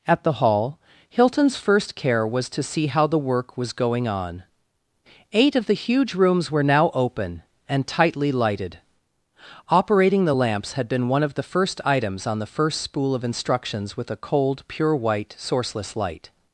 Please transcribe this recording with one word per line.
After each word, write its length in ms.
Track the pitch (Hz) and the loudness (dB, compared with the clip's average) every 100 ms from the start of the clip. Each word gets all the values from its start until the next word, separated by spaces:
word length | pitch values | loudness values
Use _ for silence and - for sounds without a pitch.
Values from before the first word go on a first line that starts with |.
| - | 2
At 160 | 165 | 2
the 100 | 165 | 2
Hall, 460 | 127 120 104 120 - _ - _ | 2 2 2 0 -8 _ -20 _
Hilton's 480 | - 254 269 285 - | 2 4 4 2 2
first 360 | - 202 - | 2 2 0
care 320 | - 143 117 | -4 0 2
was 240 | 110 127 123 | 0 -2 -4
to 140 | - | -6
see 240 | 139 - 151 | -4 -2 0
how 180 | 156 | 2
the 140 | 151 160 | 2 2
work 360 | 131 123 123 | 0 -2 -2
was 180 | - 120 | -8 -8
going 340 | - 123 120 120 | -2 0 0 -2
on. 360 | 98 90 87 - _ _ _ _ _ _ - _ | -2 -4 -10 -16 _ _ _ _ _ _ -20 _
Eight 240 | 208 285 | 2 4
of 120 | 269 214 | 2 0
the 80 | |
huge 400 | 208 - 254 254 | -2 0 0 0
rooms 340 | 180 185 180 135 | 2 2 2 0
were 140 | 151 | 0
now 260 | 143 143 165 | 4 4 4
open 500 | 131 123 - 92 85 _ _ - | 0 -2 -2 -8 -8 _ _ -4
and 200 | 139 131 | -4 -2
tightly 440 | - 170 143 143 | 2 2 2 -2
lighted 480 | 127 113 101 92 - _ _ _ _ _ _ - - - | 2 0 0 -6 -10 _ _ _ _ _ _ -20 -20 2
operating 560 | 175 196 202 190 196 | 2 4 4 4 4
the 100 | 175 | 2
lamps 400 | 131 120 101 - | 2 2 0 -4
had 120 | - 113 | -6 -2
been 220 | 127 123 | -2 0
one 160 | 135 | 0
of 100 | 151 | 0
the 80 | 139 | -4
first 380 | - 180 185 - 139 | -4 -2 -2 -2 0
items 400 | 135 107 95 117 | 0 0 -4 -4
on 140 | 107 | -4
the 60 | 107 | -4
first 360 | - 156 - | -2 -2 -2
spool 320 | - 151 135 | -8 -4 -2
of 100 | 131 | -2
instructions 720 | 120 117 - 127 - 107 101 - | -4 -6 -2 -2 -2 -6 -6 -8
with 140 | 120 | -8
a 60 | 110 | -10
cold, 460 | - 147 135 135 - | -2 0 0 -2 -10
pure 260 | - 156 | -2 0
white, 400 | 151 113 107 104 - | 0 0 -2 -4 -12
sourceless 580 | - 131 120 113 98 113 | -4 -4 -2 -6 -8 -6
light. 340 | 95 80 - _ _ | -6 -6 -18 _ _